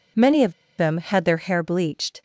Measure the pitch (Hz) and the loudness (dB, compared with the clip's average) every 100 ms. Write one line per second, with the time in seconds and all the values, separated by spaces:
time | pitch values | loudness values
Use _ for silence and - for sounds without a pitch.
0 | _ 220 254 302 220 - _ - 160 165 | _ 2 4 4 2 -2 _ -4 -2 -2
1 | - 196 170 165 - 175 160 175 165 - | -2 0 0 -2 -2 -4 -2 -2 -2 -4
2 | - - | -10 -10